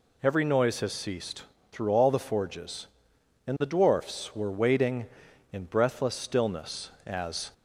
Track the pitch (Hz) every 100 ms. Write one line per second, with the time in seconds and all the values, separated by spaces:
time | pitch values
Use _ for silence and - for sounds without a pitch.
0 | _ _ 135 156 151 135 123 - 101 -
1 | - 90 - - - _ _ - 107 107
2 | 131 131 - 107 92 85 85 - - _
3 | _ _ _ _ - 139 139 165 190 95
4 | - - - 107 104 98 117 135 123 123
5 | 110 - - _ _ 101 90 107 123 -
6 | 127 - - 127 113 85 76 - - -
7 | - 92 85 82 - _